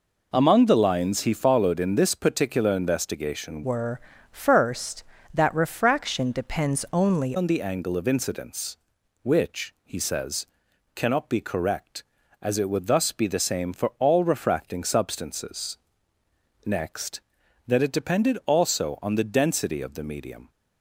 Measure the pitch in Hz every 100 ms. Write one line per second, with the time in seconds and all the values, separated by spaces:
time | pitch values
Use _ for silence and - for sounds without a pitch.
0 | _ _ _ 127 143 214 233 135 98 90
1 | 90 101 120 107 135 127 95 85 90 101
2 | 185 - 160 - 139 127 107 95 87 85
3 | - 78 73 71 - 78 98 120 117 123
4 | - - _ - - 247 120 127 - -
5 | - - - - 156 156 165 - 233 294
6 | - - 262 247 233 - 143 139 - 170
7 | 196 175 131 175 175 165 98 92 90 90
8 | 98 131 - - 62 - - - _ _
9 | _ _ 113 160 92 - - _ _ 90
10 | - 78 67 - - _ _ _ _ -
11 | 120 139 - 110 - 95 90 98 _ -
12 | _ _ _ _ 107 104 98 98 90 151
13 | - - 104 90 - 92 90 90 120 _
14 | 135 175 170 143 - 85 _ 90 90 117
15 | 101 - 78 - - - - - _ _
16 | _ _ _ _ _ _ 110 95 80 -
17 | - - _ _ _ _ - 123 143 151
18 | - 185 233 220 - 156 170 - 78 -
19 | 104 107 110 120 151 - 87 76 65 78
20 | 76 73 65 60 64 _ _ _